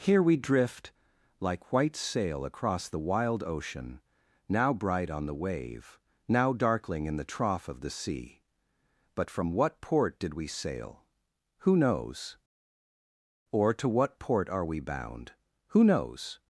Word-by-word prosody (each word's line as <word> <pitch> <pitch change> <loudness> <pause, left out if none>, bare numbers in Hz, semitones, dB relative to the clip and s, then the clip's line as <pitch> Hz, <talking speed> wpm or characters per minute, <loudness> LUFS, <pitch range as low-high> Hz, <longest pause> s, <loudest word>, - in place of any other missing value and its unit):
Here 195 -1 +6
we 165 -1 +7
drift, 130 -3 +1 0.5
like 90 -1 -4
white 145 +5 +3
sail 75 -8 -2
across 70 - -3
the - - -5
wild 110 +7 0
ocean, 65 -7 -7 0.5
now 125 +8 +4
bright 90 -7 -1
on 75 -1 -5
the 75 - -6
wave, 80 -8 -7 0.3
now 125 +3 +4
darkling 115 -10 0
in 75 0 -3
the 75 - -7
trough - - -1
of 65 - -10
the 70 -2 -6
sea; - - -7 0.7
but - - -3
from 85 0 -3
what - - +2
port - - +1
did - - -5
we 80 0 -7
sail? - - -7 0.6
Who 190 0 +5
knows? 130 -9 0 1.1
Or 110 +1 +4
to 135 - -2
what 130 +3 +2
port - - 0
are 95 -1 -2
we 80 -1 -4
bound? 60 -4 -9 0.3
Who 220 - +7
knows? - - +3
95 Hz, 150 wpm, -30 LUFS, 75-130 Hz, 1.1 s, we